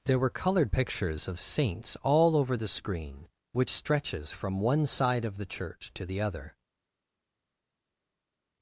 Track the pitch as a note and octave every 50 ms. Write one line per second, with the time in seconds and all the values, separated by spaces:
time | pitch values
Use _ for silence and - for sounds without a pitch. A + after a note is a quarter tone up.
0 | _ - C3 B2 C3 B2+ - - - F#3 G3 F#3+ D3 G#2+ - B2+ B2+ - - -
1 | G2+ E2 D#2 D#2 - - F2 - - - - - C#3+ G#2 F2 G2 - - - -
2 | - C3+ C#3+ D#3 E3 E3 D#3+ D3+ C3+ B2 B2+ A2 A2 G#2 - - - - F#2+ E2
3 | D#2 C#2+ C2+ C#2 E2 - _ _ _ _ - A#2+ B2+ - - - - - D3+ D3
4 | - - - D#2 D2+ - - - - G2 F#2+ G2 G2+ A#2 C#3 D#3 D3+ C3+ - -
5 | C3+ B2 B2 A#2+ A2 A2 G2+ G2 G2+ - - - F#2+ D#2 - _ - - - -
6 | F2+ F2 F#2+ G2 G#2+ G#2+ F2 D#2 C#2 - - _ _ _ _ _ _ _ _ _
7 | _ _ _ _ _ _ _ _ _ _ _ _ _ _ _ _ _ _ _ _
8 | _ _ _ _ _ _ _ _ _ _ _ _